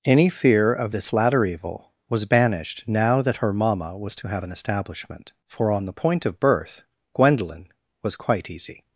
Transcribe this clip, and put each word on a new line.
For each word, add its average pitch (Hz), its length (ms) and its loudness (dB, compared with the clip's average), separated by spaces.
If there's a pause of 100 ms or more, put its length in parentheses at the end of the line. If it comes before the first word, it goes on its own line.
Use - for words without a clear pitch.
Any 147 260 6
fear 113 440 4
of 113 200 -4
this 107 200 -4
latter 120 340 2
evil 87 460 -8 (180)
was 107 160 -2
banished 110 640 0
now 113 340 2
that 123 160 -2
her 104 160 -2
mamma 98 440 -2
was 101 180 -8
to - 140 -10
have 92 160 -6
an 90 80 -10
establishment; - 840 -8 (140)
for 110 240 -2
on 98 160 -2
the 92 60 -8
point 170 340 -2
of 90 120 -4
birth 117 440 0 (320)
Gwendolen 98 540 2 (340)
was 104 120 -2
quite 95 360 -4
easy. - 320 -14 (140)